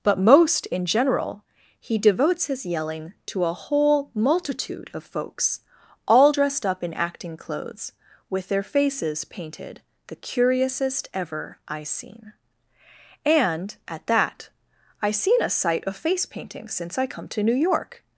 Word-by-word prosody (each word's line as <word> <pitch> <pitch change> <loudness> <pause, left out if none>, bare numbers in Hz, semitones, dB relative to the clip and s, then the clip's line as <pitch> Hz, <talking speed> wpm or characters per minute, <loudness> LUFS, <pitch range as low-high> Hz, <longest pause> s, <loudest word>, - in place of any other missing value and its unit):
But 200 -2 +3
most 290 - +7
in 180 0 -3
general 220 +1 0 0.4
he 225 - -2
devotes 265 - +4
his 270 -2 -5
yelling 160 0 -5
to 185 - -2
a 165 -1 0
whole 290 - +1
multitude 275 +7 -1
of - - -8
folks - - -2 0.5
all 275 +6 +8
dressed 280 -4 0
up 185 -1 -2
in 170 -1 -4
acting 170 0 -5
clothes - - -8 0.4
with 190 -1 -4
their 195 0 0
faces 265 - -1
painted 160 -6 -11 0.3
the - - -10
curiousest 260 +1 0
ever 165 -5 -6
I 150 0 -6
seen. 215 +8 -7 0.9
And, 210 - +2
at - - -10
that, - - +1 0.5
I 205 -1 +1
seen 405 - +3
a - - 0
sight 165 -2 +1
of 195 0 -4
face 355 - 0
painting - - -12
since 170 +1 -5
I 260 - +2
come - - -11
to 210 - -3
New 225 +2 +3
York! 320 +9 0
215 Hz, 150 wpm, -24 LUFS, 175-280 Hz, 0.9 s, all